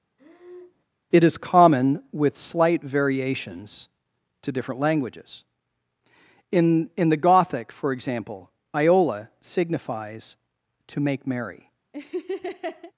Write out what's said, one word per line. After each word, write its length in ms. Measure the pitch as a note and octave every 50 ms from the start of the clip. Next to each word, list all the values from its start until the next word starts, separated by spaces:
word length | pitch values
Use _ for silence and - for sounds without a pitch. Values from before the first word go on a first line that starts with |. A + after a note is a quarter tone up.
| _ _ _ _ C4+ D#4+ E4+ F4 F4 F4+ F4+ F4+ - - _ _ _ _ _ _ _ _
It 120 | - E3+ E3
is 120 | E3 -
common, 680 | - - - - F3+ F3 E3 D3 B2+ B2+ C3+ C#3+ - - _ -
with 240 | D3 D3 C#3 -
slight 440 | - - - - E3 E3 E3+ F3 D#3
variations, 1080 | D3 C3+ C3 C#3+ C#3+ C#3 C3+ C3 C3 C3 C3+ - - G#2+ F2+ F2 G2+ G#2+ - - - _ _ _ _ _ _ _ _ _ _ _
to 100 | - D3
different 280 | C3 C3 A2+ - A#2+ B2
languages. 640 | C#3+ D#3 D#3+ D#3 C3 G#2 - E2 - - - - _ _ _ _ _ _ _ _ _ _ _ _ _ _ _ _ _ _ _ _ _ _
In 380 | - F3 E3+ E3 E3 D#3+ E3 - _
In 140 | - F3 D#3+
the 80 | D#3
Gothic, 520 | D3+ C#3+ F3 F#3 F#3 F3+ - - A#2+ A2+ -
for 200 | - - - C#3
example, 580 | C3 B2+ - C#3+ B2 A#2 G#2 - G#2+ F#2+ F#2+ _ _ _ _ _ -
Iola 560 | D3 D3+ E3 F3+ F#3+ F3+ C#3 G#2+ G#2 A2 - _ _
signifies 960 | - - - F#3 F3 E3+ E3 C#3 - - B2 A2 G#2+ G#2 A2 A2 - - - _ _ _ _ _ _ _ _ _ _
to 140 | - - D3+
make 240 | C#3+ C#3+ C#3 C3 -
merry. 460 | C3+ B2+ B2 A#2+ G2 E2+ - _ _ _ _ _ _ - D4 C#4+ - - F4+ - - F#4+ - - F4 - - - D#4+ E4 - - F4+ _